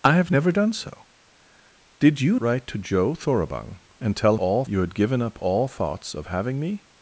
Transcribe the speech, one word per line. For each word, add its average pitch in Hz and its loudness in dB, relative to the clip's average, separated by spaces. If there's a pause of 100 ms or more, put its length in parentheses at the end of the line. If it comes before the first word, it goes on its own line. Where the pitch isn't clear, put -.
"I 139 6
have 180 2
never 151 4
done 208 0
so." - -12 (920)
"Did 143 4
you 180 2
write 117 -2
to - -8
Joe 98 0
Thoroughbung, 87 -4 (200)
and 104 -2
tell 110 4
all 98 0
you 98 0
had 87 -2
given 120 0
up 117 -6
all 98 0
thoughts - -6
of 80 -10
having 107 -4
me?" 185 -6 (140)